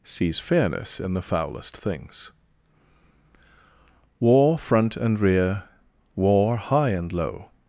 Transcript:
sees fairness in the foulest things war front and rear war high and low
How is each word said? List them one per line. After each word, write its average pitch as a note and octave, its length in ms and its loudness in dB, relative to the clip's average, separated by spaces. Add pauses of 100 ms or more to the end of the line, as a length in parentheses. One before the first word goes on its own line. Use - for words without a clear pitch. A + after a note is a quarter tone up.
sees - 360 -2
fairness - 600 -2
in F#2 140 -4
the F#2 80 -2
foulest D#2 560 -6
things - 540 -8 (1900)
war C3+ 380 4
front A2+ 400 0
and A2 220 0
rear F#2+ 440 2 (520)
war G2+ 420 2
high C#3 320 0
and F2 220 -2
low D#2 380 -6 (180)